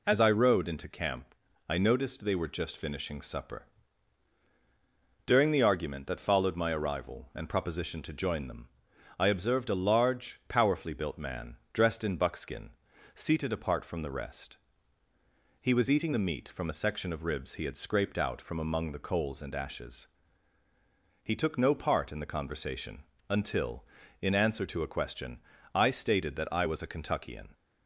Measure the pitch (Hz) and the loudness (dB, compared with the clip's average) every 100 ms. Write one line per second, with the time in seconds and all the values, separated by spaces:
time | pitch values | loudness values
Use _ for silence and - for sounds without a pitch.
0 | - 104 110 107 123 107 80 80 76 - | 2 6 6 8 6 6 2 -6 -8 -4
1 | 80 64 - _ _ _ - 85 101 127 | -4 -4 -12 _ _ _ -2 2 4 4
2 | 135 - 104 95 80 - 80 - 78 71 | 2 -2 0 0 -2 -2 -6 -4 -6 -6
3 | - 73 - 71 - 57 - _ _ _ | -8 -8 -4 -6 -6 -14 -14 _ _ _
4 | _ _ _ _ _ _ _ _ _ _ | _ _ _ _ _ _ _ _ _ _
5 | _ _ - 127 151 151 110 95 78 69 | _ _ 6 6 8 6 4 4 -2 -6
6 | 69 87 - 98 95 87 82 80 73 69 | -6 -4 2 4 4 0 -2 0 -2 -4
7 | 58 64 67 - 78 98 87 82 82 80 | -8 -14 -12 -10 -4 -2 -2 -4 -4 -6
8 | - 73 92 80 65 57 - _ _ _ | -10 -4 -2 -2 -6 -12 -16 _ _ _
9 | - - 98 95 104 127 117 95 95 113 | -20 0 2 2 2 0 0 0 4 4
10 | 123 127 - - _ 127 110 90 85 76 | 4 0 -8 -16 _ 2 4 2 -4 -4
11 | 73 - 71 60 58 58 _ - 113 - | -6 -4 -8 -8 -10 -16 _ 4 4 4
12 | 107 87 87 - - 58 53 - _ _ | -2 2 0 0 -8 -10 -12 -20 _ _
13 | - - - 156 131 104 - 85 - 85 | -20 -4 0 2 0 -2 0 0 -2 -6
14 | 76 67 55 - - - _ _ _ _ | -4 -4 -8 -10 -14 -16 _ _ _ _
15 | _ _ _ _ _ _ 131 123 120 147 | _ _ _ _ _ _ 2 2 4 2
16 | 160 127 92 69 - - 82 - 107 - | 2 0 0 -2 -8 -6 -4 0 -2 -2
17 | 92 80 82 73 65 - 73 69 - 104 | -6 -4 -2 -2 -4 -6 -4 -4 0 0
18 | 98 - 71 60 - 82 80 80 82 73 | 0 0 -2 -4 -6 -4 0 0 -2 -6
19 | - 90 71 67 71 71 67 - 60 - | -2 -2 -2 -6 -6 -6 -8 -10 -12 -12
20 | - _ _ _ _ _ _ _ _ _ | -14 _ _ _ _ _ _ _ _ _
21 | _ _ - 110 156 - 131 151 - 110 | _ _ -4 0 0 2 2 2 2 0
22 | 69 76 73 76 67 - 73 65 55 52 | 0 -8 -6 -4 -4 -4 -4 -6 -10 -14
23 | - _ _ 104 104 101 64 58 - - | -18 _ _ 0 0 -2 -2 -6 -16 -20
24 | - _ 98 98 110 107 98 85 78 - | -20 _ 0 4 2 0 -4 -2 -2 -2
25 | 71 - 64 58 _ - - 190 - - | -4 -4 -10 -12 _ -20 -4 2 2 2
26 | - 101 76 76 78 87 85 80 80 82 | 2 2 0 -4 -2 0 0 -2 -6 -8
27 | - 78 - 55 50 - _ _ | -4 -4 -4 -14 -14 -20 _ _